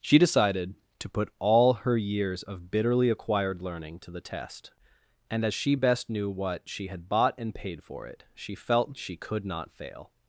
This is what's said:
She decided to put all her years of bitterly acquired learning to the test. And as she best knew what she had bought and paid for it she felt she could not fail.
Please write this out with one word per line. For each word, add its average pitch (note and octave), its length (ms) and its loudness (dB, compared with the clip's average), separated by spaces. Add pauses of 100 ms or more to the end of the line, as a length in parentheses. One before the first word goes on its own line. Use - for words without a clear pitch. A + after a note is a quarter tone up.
She - 160 6
decided G2+ 580 4 (240)
to - 100 -8
put G#2 200 -2 (100)
all A#2 340 6
her A#2+ 220 0
years G2+ 480 -2
of F2+ 280 -10
bitterly A#2+ 380 2
acquired G2+ 520 0
learning E2+ 380 -8
to - 120 -16
the F2 100 -8
test. - 500 -12 (580)
And A2+ 160 -2
as A2 80 0
she C#3 220 0
best B2 360 2
knew G#2 200 -2
what F#2+ 340 -4
she - 240 -10
had F2+ 200 -10
bought A2+ 300 2
and A#2 160 -6
paid E2+ 300 -8
for A#1 240 -12
it - 160 -16 (100)
she - 220 -10
felt A#2+ 420 0
she - 180 -8
could G#2 300 -4
not E2+ 260 -6
fail. - 380 -14 (180)